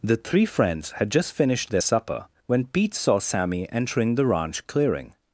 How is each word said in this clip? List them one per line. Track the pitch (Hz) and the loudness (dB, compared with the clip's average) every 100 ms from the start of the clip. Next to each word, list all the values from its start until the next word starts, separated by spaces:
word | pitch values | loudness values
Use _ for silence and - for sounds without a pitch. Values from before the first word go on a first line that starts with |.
The | 104 113 | 2 0
three | - 185 220 | 2 2 2
friends | - 101 80 76 - | 2 2 0 -8 -4
had | 107 | 0
just | 147 - | 0 -2
finished | - 139 123 - | 0 0 0 0
their | 95 | -2
supper | - 117 - 62 - _ - | 2 0 -2 -8 -10 _ -2
when | 123 131 | -2 0
Pete | 180 208 | -2 -2
saw | - - 101 | 0 2 2
Sammy | - 98 90 90 92 | 0 -2 0 -2 -2
entering | 117 123 - 113 120 | -4 -2 0 0 2
the | 135 | 2
ranch | 87 80 - - | 0 -2 -6 -4
clearing. | 143 147 73 60 _ _ | 0 0 0 -6 _ _